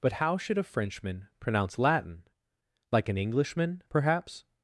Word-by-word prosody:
But 130 - +3
how 160 +3 +1
should 205 +3 -2
a 200 - +3
Frenchman 100 - -5
pronounce 105 -2 -1
Latin? 120 - +2 0.7
like 110 -2 +4
an 100 -3 -1
Englishman, 145 - 0
perhaps? 155 - +1
125 Hz, 140 wpm, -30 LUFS, 100-160 Hz, 0.7 s, like